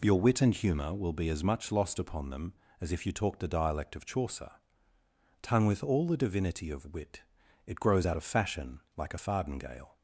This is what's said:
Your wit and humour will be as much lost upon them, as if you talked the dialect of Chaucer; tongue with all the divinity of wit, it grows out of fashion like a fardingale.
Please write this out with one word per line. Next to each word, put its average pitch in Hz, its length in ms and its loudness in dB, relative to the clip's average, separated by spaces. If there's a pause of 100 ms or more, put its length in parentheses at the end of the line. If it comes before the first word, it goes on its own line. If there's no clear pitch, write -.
Your 101 160 6
wit 123 220 6
and 123 140 6
humour 80 400 0
will 90 180 -2
be 80 160 0
as 78 140 0
much 107 280 0
lost 101 280 0
upon 73 320 -6
them, 78 220 -8 (260)
as 80 120 -4
if 87 140 -4
you 101 60 0
talked - 280 -2
the 92 80 -4
dialect 78 480 -2
of - 80 -12
Chaucer; - 500 -6 (880)
tongue 110 240 4
with 101 160 2
all 147 240 2
the 170 100 0
divinity 95 540 0
of 73 200 -10
wit, 78 300 -10 (460)
it - 120 -8
grows 95 280 4
out 82 120 2
of 82 80 -4
fashion 69 580 -2 (140)
like 78 200 -6
a - 20 -8
fardingale. 69 760 -6 (120)